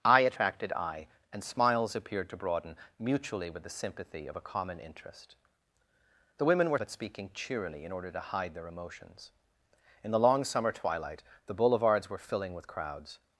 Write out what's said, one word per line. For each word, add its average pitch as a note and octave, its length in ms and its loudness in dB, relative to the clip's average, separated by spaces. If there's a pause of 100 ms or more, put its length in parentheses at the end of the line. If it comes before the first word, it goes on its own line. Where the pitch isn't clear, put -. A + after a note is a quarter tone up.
Eye B2+ 180 10
attracted A2+ 520 0
eye, D#2+ 320 -4 (260)
and G#2 120 -8
smiles A#2+ 520 2
appeared G2+ 360 -4
to G2 60 -10
broaden E2+ 380 -4 (220)
mutually A2+ 540 -2
with E2 100 -12
the D#2+ 80 -14
sympathy F2 560 -8
of - 120 -10
a F2+ 60 -8
common F2+ 380 -6
interest. - 560 -18 (1000)
The C#3+ 80 0
women F3 240 4
were D3 80 2
but G#2+ 120 -4
speaking G2+ 440 -10
cheerily E2+ 520 -6
in F2+ 60 -8
order F2+ 200 -6
to F2 80 -6
hide F#2 340 -4
their E2 140 -10
emotions. F2 640 -14 (720)
In A2 80 -4
the A2 80 4
long C3 240 8
summer A2+ 280 0
twilight, D#2+ 520 -4 (220)
the G#2 80 -6
boulevards A2 560 4
were G2 80 -8
filling G2 340 -4
with E2+ 160 -10
crowds. D2 500 -8 (220)